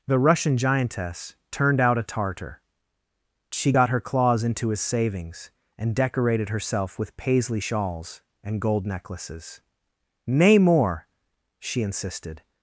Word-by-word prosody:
The 135 -1 +3
Russian 150 0 +4
giantess 120 - -2 0.2
turned 140 -1 +2
out 120 -1 +4
a - - -3
tartar. 100 -4 -7 0.9
She 140 - +1
got 125 -2 +5
her 125 -1 0
claws 125 -2 +1
into 115 0 -2
his 105 -3 -2
savings 100 -8 -3 0.3
and 110 +1 -3
decorated 120 -5 0
herself 100 -2 -4
with 110 -2 -7
Paisley 125 -4 0
shawls 95 -6 -5 0.2
and 105 +1 -5
gold 105 -2 -1
necklaces. 90 -4 -10 0.7
Nay 175 - +7
more! 155 - +3 0.5
She 125 - -3
insisted 90 -5 -7
115 Hz, 130 wpm, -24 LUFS, 100-130 Hz, 0.9 s, Nay